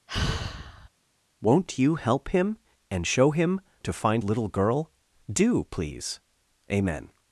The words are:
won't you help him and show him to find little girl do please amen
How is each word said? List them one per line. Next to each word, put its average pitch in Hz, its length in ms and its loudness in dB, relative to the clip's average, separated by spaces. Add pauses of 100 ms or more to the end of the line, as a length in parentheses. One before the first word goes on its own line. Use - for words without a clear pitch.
(1400)
won't 139 360 2
you 143 180 2
help 131 340 0
him 196 280 0 (320)
and 87 160 -2
show 135 240 4
him 175 300 0 (180)
to - 140 -6
find 113 320 0
little 107 260 -2
girl 117 420 0 (420)
do 175 320 2
please - 560 -8 (500)
amen 92 420 -2 (180)